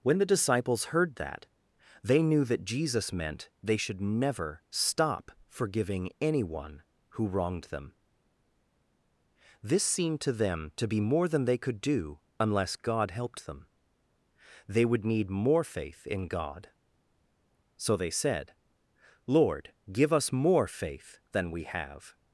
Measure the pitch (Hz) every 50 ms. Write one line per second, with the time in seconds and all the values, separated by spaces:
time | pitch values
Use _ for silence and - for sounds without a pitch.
0 | _ 123 - 190 202 190 202 180 - - 123 123 120 123 123 113 - - - 165
1 | 180 170 120 - 73 69 - - - _ _ _ _ _ _ _ _ - - -
2 | - 101 131 156 165 156 156 151 139 113 120 - 92 95 113 135 165 147 120 110
3 | - - 98 87 80 78 76 - - _ _ _ - 104 110 107 - - 104 92
4 | 101 101 107 113 131 143 131 - 85 76 76 - _ _ - - - - - -
5 | 160 151 107 82 - - - _ - _ - - 123 101 98 113 101 92 98 92
6 | 92 92 - _ 143 156 156 139 107 82 80 78 71 76 76 73 - _ _ _
7 | _ _ - - 110 101 92 98 87 87 90 85 80 - - 71 71 - _ _
8 | _ _ _ _ _ _ _ _ _ _ _ _ _ _ _ _ _ _ _ _
9 | _ _ _ _ _ _ _ _ _ - - _ - 107 147 208 - - - -
10 | 175 160 156 143 - 143 123 107 110 95 87 82 78 76 _ - 117 104 107 107
11 | 104 107 135 165 175 170 160 147 127 120 123 120 - 131 120 98 - 143 147 113
12 | 82 73 73 - _ _ _ _ 110 107 104 101 95 90 - - - 117 113 113
13 | 107 95 87 120 120 120 - - - - 73 69 - _ _ _ _ _ _ _
14 | _ _ _ _ _ _ _ _ - - - - _ - 101 113 120 117 120 113
15 | 101 110 113 110 104 92 98 98 104 131 156 165 156 - - - 71 71 - -
16 | - - 101 95 92 82 - 87 80 73 69 90 101 - _ _ _ _ _ _
17 | _ _ _ _ _ _ _ _ _ _ _ _ _ _ _ - - - 110 87
18 | 92 85 - - - 143 113 76 65 - _ _ _ _ _ _ _ _ _ _
19 | _ - _ _ _ - 131 165 151 98 76 71 - - _ _ _ 101 95 113
20 | 147 147 160 147 - - - 131 139 170 190 156 107 - - - 98 80 69 65
21 | - - - - _ _ - 101 90 85 82 85 78 - - 87 76 69 71 69
22 | - - - _ _ _